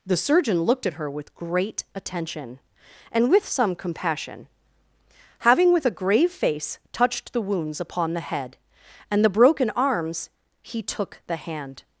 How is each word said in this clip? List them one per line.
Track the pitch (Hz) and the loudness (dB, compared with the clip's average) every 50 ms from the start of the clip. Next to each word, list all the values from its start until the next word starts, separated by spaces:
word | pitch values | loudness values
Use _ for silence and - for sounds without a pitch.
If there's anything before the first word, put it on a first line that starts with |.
| _ | _
The | 185 185 | -2 -2
surgeon | 165 - - 294 359 285 247 185 170 165 | -2 2 2 2 2 4 2 0 0 2
looked | 196 269 269 - | 2 0 0 -2
at | 190 147 | -6 -6
her | 160 151 143 | -4 -8 -6
with | 139 147 147 - _ | -6 -8 -10 -12 _
great | - 170 165 170 180 190 220 208 - - _ _ | -12 -8 -2 -2 -2 -2 -2 -6 -10 -12 _ _
attention, | 196 _ - - 175 165 160 - 160 139 117 123 135 _ _ _ _ _ - - - - - | -14 _ -8 -6 -6 -6 -6 -8 -10 -10 -10 -12 -16 _ _ _ _ _ -20 -20 -20 -20 -4
and | - 233 240 247 | 0 2 4 4
with | 330 403 - | 4 2 2
some | - - - 233 190 175 | 0 -2 0 0 0 0
compassion. | - - 180 160 - - 170 151 - - - 107 98 131 _ _ _ _ _ _ _ _ _ _ _ _ _ _ _ _ _ _ _ | -4 -6 -6 -6 -2 -2 -2 -2 -2 -6 -12 -12 -14 -16 _ _ _ _ _ _ _ _ _ _ _ _ _ _ _ _ _ _ _
Having | - 233 254 294 359 359 349 | 4 4 4 6 6 4 4
with | 330 - | 4 2
a | 247 | 0
grave | 175 - 185 185 202 254 320 349 | -2 0 0 2 4 4 2 2
face | - - - 170 151 151 - - - - _ _ | 0 0 -2 0 0 -2 -8 -10 -12 -16 _ _
touched | - - 240 247 - - _ - - | 0 0 0 0 0 -6 _ -4 -4
the | 240 | -4
wounds | 208 190 202 180 160 151 151 - | -2 0 -2 -2 -2 -4 -4 -6
upon | 170 - - 185 165 165 170 | -8 -6 -4 -4 -2 -2 -2
the | 170 | -6
head, | 156 - 175 143 131 127 - _ _ _ _ _ _ - - - - _ | -6 -4 -6 -6 -6 -8 -12 _ _ _ _ _ _ -20 -20 -20 -8 _
and | 208 208 214 | 2 2 2
the | 208 | 4
broken | 175 208 240 277 320 - 262 214 | 6 8 6 6 8 4 0 0
arms, | - - 262 285 233 175 160 165 170 - - - _ _ _ _ _ _ | 2 0 0 2 0 0 -2 -4 -6 -8 -10 -14 _ _ _ _ _ _
he | _ - - 226 | _ -8 -8 -6
took | 214 - - - 196 - - - _ | -6 -6 -4 -4 -6 -6 -6 -20 _
the | - 165 | -8 -8
hand. | 156 - 170 160 151 143 135 135 - _ _ _ _ | -6 -6 -8 -6 -6 -8 -10 -12 -16 _ _ _ _